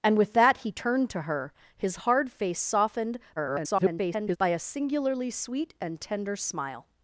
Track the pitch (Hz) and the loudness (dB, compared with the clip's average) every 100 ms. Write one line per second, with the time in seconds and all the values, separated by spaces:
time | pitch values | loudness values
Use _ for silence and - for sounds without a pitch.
0 | 214 214 208 233 240 262 220 - 240 262 | 6 4 4 6 6 6 -4 -4 0 0
1 | 254 180 156 147 131 _ - _ 190 180 | 0 -2 -2 -4 -4 _ -20 _ -4 -2
2 | - 254 262 _ 190 175 - 208 214 - | 2 2 2 _ -4 -4 0 2 2 0
3 | 226 240 - - 143 143 151 196 180 170 | -4 -6 -10 -6 -4 -4 0 2 2 0
4 | 185 202 208 180 185 170 - 285 285 294 | -2 -2 -2 0 2 0 -4 -4 -2 0
5 | 269 262 247 - - 262 320 - 170 165 | 0 -2 -4 -6 -6 -6 -6 -8 -8 -8
6 | - 208 202 202 - 165 139 123 - _ | -6 -4 -4 -6 -6 -6 -6 -10 -16 _